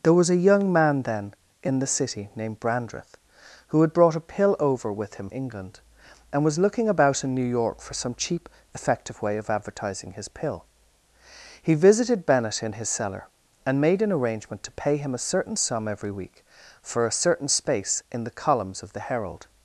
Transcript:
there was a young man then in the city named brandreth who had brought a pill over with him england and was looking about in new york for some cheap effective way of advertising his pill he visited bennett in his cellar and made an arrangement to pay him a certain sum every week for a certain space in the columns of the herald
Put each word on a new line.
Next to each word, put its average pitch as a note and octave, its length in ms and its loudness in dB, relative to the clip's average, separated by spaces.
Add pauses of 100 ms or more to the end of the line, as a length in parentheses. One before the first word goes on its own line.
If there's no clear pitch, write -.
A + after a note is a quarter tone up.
there E3 100 6
was F3 180 4
a F3+ 140 2
young G3 280 6
man D3+ 300 4
then G#2 320 -6 (260)
in C3+ 160 0
the C3 100 0
city G#2+ 480 -4
named A2 240 -8
brandreth A#2 580 -4 (500)
who D#3 140 4
had D#3+ 120 4
brought E3+ 220 6
a D#3+ 120 -6
pill G3+ 320 2
over C3 320 0
with G2+ 240 -8
him G2 160 -10
england A2+ 500 -10 (500)
and C#3+ 140 0
was D#3 140 2
looking G#3 280 2
about D3 380 2
in C3 100 -2
new B2+ 100 0
york A#2+ 360 0
for - 140 -14
some B2 180 -6
cheap - 380 -6 (240)
effective - 480 -4
way G#2+ 160 -2
of G#2+ 100 -8
advertising G#2 640 -6
his G2+ 160 -14
pill A2+ 360 -8 (1000)
he D#3+ 100 2
visited G#3 540 4
bennett A#2+ 360 2
in G#2+ 100 -4
his A2 180 -8
cellar G2 380 -6 (360)
and C3+ 160 2
made F#3 220 4
an G#3 100 0
arrangement A2+ 520 -4
to - 60 -16
pay D3 260 0
him C#3+ 180 -4
a A#2+ 100 -6
certain - 320 -2
sum A2 300 -4
every G#2 240 -6
week G2 340 -12 (380)
for A#2 240 0
a G#2+ 100 -2
certain C#3+ 320 0
space - 640 -2
in A#2 140 -6
the A#2 120 -10
columns G#2 460 -2
of G2 100 -18
the - 80 -8
herald G2+ 460 -8 (180)